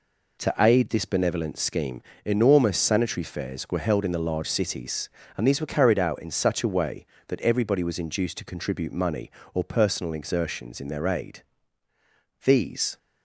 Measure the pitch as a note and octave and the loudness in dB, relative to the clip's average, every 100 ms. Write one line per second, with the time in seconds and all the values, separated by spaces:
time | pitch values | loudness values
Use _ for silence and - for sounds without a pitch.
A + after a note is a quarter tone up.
0 | _ _ _ _ - - A2+ B2+ A2+ A2 | _ _ _ _ -4 4 6 6 4 -2
1 | - F#2 F2+ E2 D#2+ - - F2 C#2+ B1 | 0 0 0 -2 -4 -4 -4 -2 -4 -8
2 | - - - G#2 A#2+ D3 A#2 F2+ - G#2+ | -16 -12 -2 4 6 6 6 2 2 2
3 | A#2 - E2 D#2+ C2 C2+ - E2+ G2+ G#2 | 0 -4 -6 -8 -8 -10 -4 -2 2 2
4 | F#2+ F2 E2 D#2 D#2 - F2 - B1 - | 0 -2 -2 -2 -2 -4 -4 -6 -6 -8
5 | - - - - A#2+ C#3+ D#3 - B2+ G2 | -8 -14 -14 0 0 0 -2 4 4 4
6 | F2 D2 E2 - A#2 - A2 F#2 D2+ G1+ | 2 -2 -6 0 0 0 -2 0 -2 -4
7 | - _ - F2+ A2+ A#2 G#2+ F#2+ F2 E2+ | -14 _ -10 -2 0 2 0 0 -2 -4
8 | E2 F2 F2+ - - F2 - E2+ E2 E2 | -6 -4 -4 -6 -10 -6 -4 -4 -4 -2
9 | F2+ D2 A1+ - - F2+ - A#2+ G#2 - | -2 -2 -8 -16 -6 -4 -2 2 2 2
10 | F2 D#2+ - F2 E2 - A#1+ A1+ C#2 D2 | -4 -6 -2 -2 -2 -6 -10 -10 -6 -2
11 | F2 E2+ G#1 - _ _ _ _ _ _ | -2 -2 -6 -16 _ _ _ _ _ _
12 | _ _ _ _ - C3+ D#2 - - - | _ _ _ _ 4 4 2 -4 -6 -6
13 | _ _ | _ _